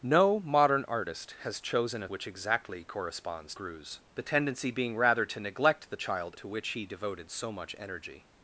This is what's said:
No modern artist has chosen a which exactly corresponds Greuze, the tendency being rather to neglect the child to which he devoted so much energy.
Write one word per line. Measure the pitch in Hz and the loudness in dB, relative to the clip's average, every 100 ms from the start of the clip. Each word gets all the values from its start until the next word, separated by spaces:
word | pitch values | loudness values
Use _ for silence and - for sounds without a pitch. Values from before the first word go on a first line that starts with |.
No | 127 156 196 208 | 6 6 6 4
modern | 165 147 143 139 - | 4 6 8 6 2
artist | 117 87 82 - - | -2 -2 -6 -12 -8
has | 120 104 | -8 -6
chosen | - 123 120 113 | 0 2 2 -2
a | 95 | -4
which | 95 113 | -6 -8
exactly | 95 98 117 - 90 | -6 0 0 0 -12
corresponds | 82 104 90 - 90 82 76 | -8 -6 -6 -6 -6 -8 -10
Greuze, | - 95 80 73 - _ | -10 -8 -10 -12 -16 _
the | - | -10
tendency | - 147 143 127 135 | 0 2 2 -2 -4
being | 120 123 | -2 -2
rather | 113 120 117 | 4 4 6
to | 107 117 | 2 -2
neglect | 101 101 147 151 - | -6 2 4 2 -6
the | - | -8
child | - 92 87 - | -4 -2 -4 -8
to | 101 | -6
which | 107 - | -6 -4
he | 113 | -6
devoted | 95 98 101 90 82 | -6 -6 -6 -6 -10
so | - 117 | -8 -6
much | 98 82 - | -6 -8 -10
energy. | 101 90 78 71 _ _ | -8 -10 -10 -16 _ _